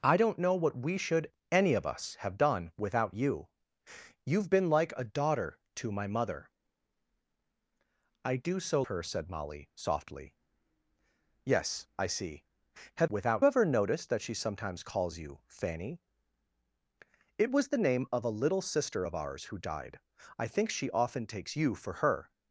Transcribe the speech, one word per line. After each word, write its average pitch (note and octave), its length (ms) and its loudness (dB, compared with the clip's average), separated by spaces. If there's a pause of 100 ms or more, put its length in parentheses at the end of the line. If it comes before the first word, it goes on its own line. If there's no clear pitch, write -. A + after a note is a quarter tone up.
"I C#3+ 140 6
don't A3 220 2
know F3+ 160 2
what D#3+ 200 0
we D3 220 -2
should E3 340 0 (200)
any F3+ 240 6
of F2 100 0
us - 300 -6 (100)
have F#2+ 100 -4
done G2+ 400 2
without G#2 380 0
you. A2 360 -2 (760)
You've F3+ 240 0
been F#3+ 180 6
like D#3+ 300 2
a C3 60 -4
daughter B2 560 -2 (160)
to A2+ 160 -4
my G2+ 160 -4
mother." G2 420 -2 (1800)
"I C3 120 0
do F3+ 220 -2
so D3+ 260 2
her," F2+ 180 -2
said E2+ 260 -4
Molly, D2 460 -8
softly. D2 600 -4 (1080)
"Yes; A#2 400 0 (140)
I F#2+ 80 0
see. F2 380 -6 (520)
Have E3 140 2
without A2+ 380 2
ever C4 200 6
noticed A2+ 440 2
that A2+ 120 2
she A2 140 -6
sometimes G2+ 500 -4
calls F2 340 -2
you C#2+ 300 -12
'Fanny?' F#2 520 -6 (1400)
It A#3 140 2
was C#4 160 4
the A#3 180 0
name B2+ 280 4
of B2 100 0
a A2 180 -2
little F3+ 200 2
sister B2 440 -2
of E2 120 -2
ours D2 300 -6
who G#2 120 -10
died. D2+ 420 -8 (400)
I A2+ 80 -2
think G#3+ 220 0
she - 220 -4
often A#2+ 340 0
takes G2+ 320 -8
you C#3+ 180 0
for - 300 -4
her. G#2+ 260 0 (200)